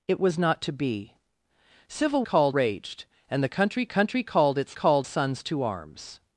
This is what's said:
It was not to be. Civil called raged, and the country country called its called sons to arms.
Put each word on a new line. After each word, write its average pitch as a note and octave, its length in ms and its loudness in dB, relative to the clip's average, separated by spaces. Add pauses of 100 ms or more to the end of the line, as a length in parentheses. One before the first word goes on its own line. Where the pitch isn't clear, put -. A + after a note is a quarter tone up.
It F#3 120 0
was F3+ 180 2
not E3 260 2
to E3 100 -4
be. A#2+ 420 -4 (720)
Civil C#4+ 360 0
called D3 360 2
raged, B2 540 -2 (240)
and C#3 140 0
the C3 60 0
country G#3 380 0
country A3 380 0
called C#3+ 360 2
its - 180 -6
called C#3+ 360 2
sons C3+ 420 -4
to D3 180 -4
arms. F2+ 580 -8 (160)